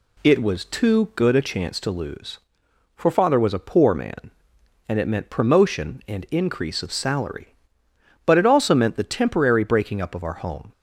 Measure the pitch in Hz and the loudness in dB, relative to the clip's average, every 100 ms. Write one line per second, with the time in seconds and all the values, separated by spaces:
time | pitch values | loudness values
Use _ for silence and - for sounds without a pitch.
0 | _ _ 151 139 110 90 - - 233 220 | _ _ 2 4 2 -4 -8 0 2 2
1 | 220 - 117 131 135 - 87 - 110 87 | 0 0 2 2 -2 -6 -6 -6 -6 -6
2 | 73 - - - _ _ _ _ _ _ | -8 -10 -16 -18 _ _ _ _ _ _
3 | 175 180 185 131 110 95 - 175 131 80 | 0 2 2 2 2 -2 0 4 4 2
4 | 53 - - _ _ _ _ _ - 107 | -6 -14 -18 _ _ _ _ _ -6 -4
5 | 98 104 - - 113 165 202 - 76 65 | -2 -4 -6 -2 2 2 2 -2 -10 -10
6 | - 101 - 165 180 - 82 - - - | -10 -10 -6 -4 -4 -6 -8 -8 -8 -6
7 | 135 143 101 - - _ _ _ _ _ | -4 -4 -6 -10 -16 _ _ _ _ _
8 | _ _ - 165 220 277 - 147 113 104 | _ _ 2 4 6 4 4 2 2 0
9 | - - 240 175 135 117 107 117 107 101 | -8 -2 -2 2 4 2 2 0 0 -6
10 | 90 90 87 80 90 71 104 _ | -6 -6 -8 -6 -8 -8 -14 _